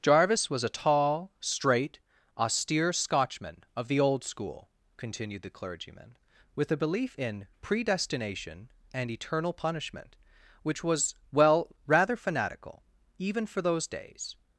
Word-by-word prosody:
"Jarvis 170 +9 +6
was 130 -4 -2
a 115 - -2
tall, 150 +5 +2
straight, 135 +2 +1 0.4
austere 160 +3 +2
Scotchman 175 - 0
of 120 0 -5
the 140 - +2
old 135 -2 +3
school," - - -8 0.3
continued 110 -4 -8
the - - -11
clergyman, - - -12 0.4
"with 145 +2 -1
a 160 - +3
belief 180 - -2
in 105 -6 -5
predestination 130 - -2 0.2
and 125 -2 -3
eternal 160 +9 -2
punishment, 160 -3 -6 0.5
which 155 +2 -3
was 165 -4 +2 0.2
well 155 +3 +6
rather 180 +11 +6
fanatical, - - -4 0.4
even 210 +4 -2
for 200 -1 -4
those 170 -2 +1
days. - - -9
155 Hz, 130 wpm, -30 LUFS, 130-175 Hz, 0.5 s, Jarvis